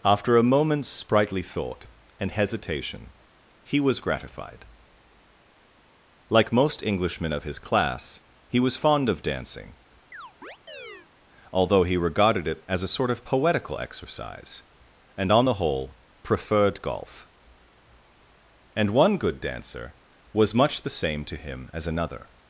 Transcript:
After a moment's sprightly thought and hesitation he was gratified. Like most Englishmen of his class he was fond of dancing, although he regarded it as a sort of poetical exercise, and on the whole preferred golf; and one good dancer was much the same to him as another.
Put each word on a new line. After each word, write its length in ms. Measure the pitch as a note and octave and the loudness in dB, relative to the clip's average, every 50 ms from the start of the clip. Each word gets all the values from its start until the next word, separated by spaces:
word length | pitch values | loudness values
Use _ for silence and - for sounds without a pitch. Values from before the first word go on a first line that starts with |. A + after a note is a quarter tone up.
| - | 4
After 320 | G2+ G#2 G2+ - B2 A#2+ | 4 2 4 4 4 6
a 80 | A#2 A#2 | 6 6
moment's 440 | B2 C3 C#3+ D#3 D#3 D3+ D3 C3 | 6 4 4 4 2 0 -2 -2
sprightly 560 | - - - - - A2+ G#2 G#2+ G#2 F#2+ F#2+ F2+ | 0 0 0 0 2 2 2 2 2 -2 -6 -6
thought 420 | - - F2+ C#2 B1+ A#1+ - - - - - _ - _ _ | -4 -6 -6 -6 -6 -8 -12 -16 -20 -20 -20 _ -20 _ _
and 120 | G2+ F2+ | -6 -4
hesitation 800 | - G#2+ G#2 G2 A2+ G2+ - - E2 C#2 B1 - - - G#1+ - - _ _ _ _ _ _ _ _ _ | 0 0 0 0 -2 -6 -4 -6 -6 -6 -6 -8 -12 -12 -18 -20 -20 _ _ _ _ _ _ _ _ _
he 180 | _ - D3 C#3+ | _ -2 -2 2
was 200 | C#3 C3+ A#2+ - | 2 2 0 0
gratified. 680 | - F#2 D#2 C2 - - - - G1+ - - - - - - _ _ _ _ _ _ _ _ _ _ _ _ _ _ _ _ _ _ _ _ _ _ _ _ _ _ _ _ _ _ _ | -2 -2 -2 -2 -4 -12 -14 -14 -14 -14 -16 -20 -20 -20 -20 _ _ _ _ _ _ _ _ _ _ _ _ _ _ _ _ _ _ _ _ _ _ _ _ _ _ _ _ _ _ _
Like 240 | A2+ A2+ G#2+ - A2+ | 4 4 6 6 4
most 280 | A#2+ C#3+ D3+ - - | 4 4 4 0 -4
Englishmen 520 | - G#2+ G2+ F2+ F2+ F2 - - E2+ D#2+ D#2 | -2 -2 0 0 0 -2 -2 -4 -4 -2 -2
of 100 | D2 - | -4 -4
his 160 | D2+ C#2+ - | -6 -8 -8
class 640 | - - A#2+ G#2 E2 C#2 B1 B1 - - - - _ _ _ _ _ | -4 0 2 2 2 0 -2 -6 -6 -8 -8 -10 _ _ _ _ _
he 140 | _ - A#2+ | _ 0 2
was 160 | B2+ C3 - | 2 2 0
fond 320 | - - D#3 D3 C#3+ C3+ A#2 | 2 2 2 2 4 2 0
of 120 | F#2 D2 | -2 -2
dancing, 520 | - D#2+ C#2 C2 A#1+ - - - G1+ G1+ - _ _ _ _ _ _ _ - - C6+ A#5 _ _ - C#5 F#5+ _ _ E5 D#5 C#5 B4+ A4+ G#4+ - - _ _ _ _ _ _ - - - - | -2 -4 -4 -4 -6 -10 -10 -12 -12 -18 -20 _ _ _ _ _ _ _ -20 -18 -18 -20 _ _ -20 -20 -20 _ _ -18 -16 -16 -16 -16 -18 -20 -20 _ _ _ _ _ _ -20 -20 -4 0
although 300 | F#2 F#2 F2 G2+ F#2+ F2 | 0 2 6 6 4 4
he 140 | F2 F2+ | 4 2
regarded 500 | F2 E2+ E2+ D2+ G#2 G2+ A2 G#2+ G2 D#2+ | 0 0 0 2 4 4 4 4 2 -2
it 160 | D#2+ D#2 - - | -2 -6 -6 -4
as 140 | - F#2 F2+ | -4 -4 -2
a 140 | F#2 F2+ - | -2 -4 -2
sort 160 | - C3 B2 | -2 -2 -2
of 120 | A#2+ - | -2 -6
poetical 600 | - - C3+ C3+ C#3 E3+ E3 C#3 - - - - | -2 -2 0 2 2 2 0 0 -4 -6 -8 -8
exercise, 840 | B1+ - - - - - - - - - G1+ G1+ - - - - - _ _ _ - _ _ _ _ _ _ | -8 -10 -10 -14 -10 -8 -8 -8 -8 -10 -12 -12 -12 -12 -12 -12 -14 _ _ _ -20 _ _ _ _ _ _
and 160 | - G2 F#2+ | -4 2 4
on 160 | G#2 A#2 B2+ | 6 6 6
the 80 | C3 A#2 | 4 0
whole 420 | F#2+ F2+ D#2 C#2 C2 C2 C2+ - _ _ _ _ _ | 0 0 -2 0 -2 -6 -8 -14 _ _ _ _ _
preferred 600 | - - G#2+ F#2 - - G#2+ G#2 G2+ G2+ F#2+ - | -2 -2 -2 -2 0 2 4 4 4 4 2 -2
golf; 480 | - D2 A#1+ G1+ - - - - - _ _ _ _ - _ _ _ _ _ _ _ _ - _ _ _ _ _ _ _ _ _ _ _ _ _ _ _ _ | -6 -6 -6 -6 -10 -14 -18 -20 -20 _ _ _ _ -20 _ _ _ _ _ _ _ _ -20 _ _ _ _ _ _ _ _ _ _ _ _ _ _ _ _
and 140 | G#2+ G#2+ G2+ | 0 0 2
one 260 | G#2 B2+ D#3+ G3+ G#3 | 4 4 4 4 4
good 240 | D3+ - F2+ D2+ C2+ | 2 0 -2 -2 -2
dancer 540 | - C#2+ B1+ A#1+ - - - B1 A#1 B1 - _ _ _ _ _ _ - - | -8 -8 -8 -8 -10 -12 -12 -12 -14 -14 -16 _ _ _ _ _ _ -4 2
was 200 | G#2+ A2 G2 G#2+ | 2 2 4 4
much 280 | A#2 C#3 D3 - - | 2 2 2 0 -4
the 80 | - C#3 | -6 -4
same 340 | - - - D#2+ D2+ D2 D2 | -4 -2 0 0 -2 -2 -6
to 120 | - E2+ | -8 -10
him 340 | D#2 - D2+ C2 B1+ B1+ - | -10 -10 -10 -12 -12 -12 -10
as 140 | - E2 D#2 | -8 -6 -4
another. 420 | E2+ D#2+ E2+ E2 D2 - - - - _ _ _ | -2 -2 -2 -4 -4 -6 -14 -16 -20 _ _ _